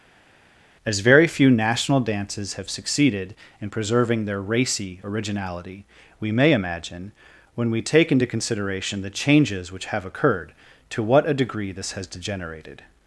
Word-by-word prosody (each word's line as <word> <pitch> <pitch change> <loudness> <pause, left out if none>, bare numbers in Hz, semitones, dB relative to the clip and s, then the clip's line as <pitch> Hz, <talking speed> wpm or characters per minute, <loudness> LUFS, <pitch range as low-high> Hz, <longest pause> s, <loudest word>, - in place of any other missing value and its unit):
As 105 -3 -1
very 140 +10 +8
few 140 -4 +4
national 120 +3 +3
dances 100 -3 -5
have 95 -1 -11
succeeded 100 -2 0 0.3
in 105 - -8
preserving 115 +1 0
their 100 -1 -5
racy 110 -4 -1
originality, 100 -2 -7 0.3
we 110 0 -4
may 135 +8 +5
imagine, 90 - -4 0.4
when 120 -1 -2
we 115 0 -2
take 160 +1 +4
into 130 -4 +4
consideration 100 -4 -4
the 100 - -9
changes 105 -5 +2
which 95 -1 -10
have - - -5
occurred, - - -1 0.4
to 120 - -4
what 135 +8 +4
a 150 - +2
degree 110 -7 -3
this 95 +1 -7
has 100 -2 -9
degenerated. 85 -3 -10
105 Hz, 145 wpm, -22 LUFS, 95-120 Hz, 0.4 s, very